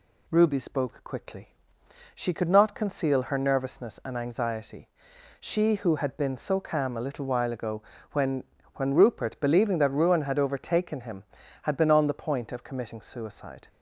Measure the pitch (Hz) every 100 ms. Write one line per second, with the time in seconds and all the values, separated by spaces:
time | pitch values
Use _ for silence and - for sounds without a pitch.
0 | _ _ _ 165 170 135 - 135 127 -
1 | - 127 - 98 - _ _ _ _ -
2 | - - - 165 165 196 214 - 208 -
3 | 156 135 123 135 139 135 131 - 117 -
4 | 131 123 120 117 117 110 110 95 - _
5 | - - - - - - 214 208 180 156
6 | 143 - 139 127 - 190 - 156 131 120
7 | 131 135 135 123 120 117 110 110 - -
8 | - 147 135 131 - _ _ - 139 143
9 | 220 - 110 - 139 165 214 175 139 139
10 | 170 170 143 139 139 135 - 170 180 139
11 | 113 98 - - - - - 139 156 151
12 | 147 - - 135 117 120 - 131 120 113
13 | - 123 110 - 85 67 - _